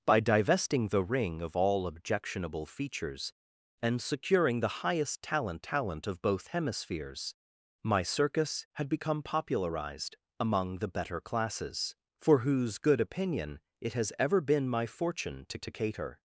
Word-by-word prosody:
By 110 - +8
divesting 120 - +4
the 100 -1 +3
ring 95 -7 -1
of 85 -1 -6
all 95 +1 +3
objectionable 85 -1 -3
features, 75 - -5 0.5
and 120 +1 +2
securing 150 -2 +3
the 115 -4 -1
highest 150 -5 0
talent 140 - -2
talent 95 - -2
of 95 -4 -4
both 100 -1 0
hemispheres, 130 - -3 0.5
my 100 -4 +3
circus 145 - +1
had 150 -2 -4
become 155 -1 0
popularized 80 - -2 0.2
among 95 -5 +1
the - - -3
better - - -4
classes, 110 -2 -2 0.2
for 150 -3 +7
whose 125 -5 +1
good 145 -4 +5
opinion 115 - -2 0.2
it 115 - -3
has 115 -4 0
ever 195 -1 +5
been 145 -2 +3
my 115 -1 +1
fortune 115 - -4
to - - -7
to - - -8
cater. 110 -1 -4
115 Hz, 145 wpm, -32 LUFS, 95-145 Hz, 0.5 s, By